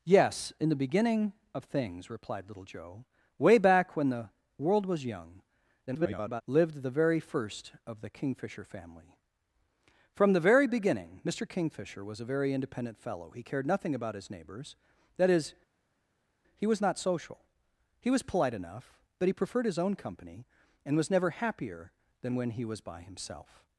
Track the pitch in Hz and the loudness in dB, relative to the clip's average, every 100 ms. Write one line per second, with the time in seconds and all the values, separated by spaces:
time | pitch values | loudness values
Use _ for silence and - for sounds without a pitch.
0 | 160 190 123 - - - 156 139 135 185 | 8 6 6 0 -12 -2 0 0 0 2
1 | 233 220 208 - _ 139 - 147 113 87 | 2 0 -2 -6 _ -12 -4 -4 -4 -8
2 | 95 113 - 104 95 98 95 95 85 95 | -12 -12 -8 -8 -8 -16 -14 -14 -14 -16
3 | - _ _ _ 147 226 190 185 175 - | -20 _ _ _ 8 8 8 6 4 0
4 | 143 120 110 _ _ - 151 208 190 170 | 2 0 -6 _ _ -4 2 2 2 -4
5 | 127 95 82 92 _ _ _ _ - 131 | -4 -8 -12 -20 _ _ _ _ -8 -2
6 | 180 202 208 117 - 143 170 147 131 135 | -2 -2 -4 -6 0 2 2 0 -4 2
7 | 160 165 - 151 107 - - - - 107 | 2 2 -2 -4 -4 -10 -16 -18 -16 -12
8 | 110 - 143 123 117 - 95 101 85 82 | -14 -6 -6 -4 -10 -12 -14 -16 -16 -20
9 | 87 _ _ _ _ _ _ _ _ _ | -20 _ _ _ _ _ _ _ _ _
10 | _ - 202 185 165 254 277 233 196 113 | _ 2 4 6 6 6 6 2 0 0
11 | 85 92 - - 226 - 165 - 98 98 | -4 -8 -6 -6 -6 -4 -4 -4 -12 -12
12 | 98 104 117 139 139 135 131 - 120 107 | -12 -10 -6 -2 0 -2 -4 -8 -8 -10
13 | 123 92 82 120 117 139 135 196 180 131 | -10 -10 -10 -14 -6 -4 0 -2 -2 -4
14 | 113 101 - 92 80 98 151 - _ _ | -6 -8 -12 -16 -14 -14 -16 -20 _ _
15 | _ - 185 175 143 - _ _ _ _ | _ 0 4 4 0 -14 _ _ _ _
16 | _ _ _ _ _ _ 208 220 202 160 | _ _ _ _ _ _ -2 2 0 0
17 | 185 175 - - _ _ _ _ _ _ | -2 -2 -6 -18 _ _ _ _ _ _
18 | 240 262 - 185 135 113 85 104 - _ | 0 0 0 0 0 0 -8 -14 -18 _
19 | _ _ 185 190 190 240 233 170 185 196 | _ _ 0 0 -2 0 0 0 -2 -2
20 | 110 87 85 92 - _ _ _ 139 156 | -8 -12 -16 -18 -20 _ _ _ -2 0
21 | 151 190 175 - 233 - 113 85 82 _ | 2 2 2 -2 -4 -4 -10 -10 -18 _
22 | _ _ 123 123 120 113 113 107 - 85 | _ _ -4 -2 -4 -4 -6 -8 -10 -14
23 | 87 90 - 78 - - _ | -14 -14 -12 -14 -16 -20 _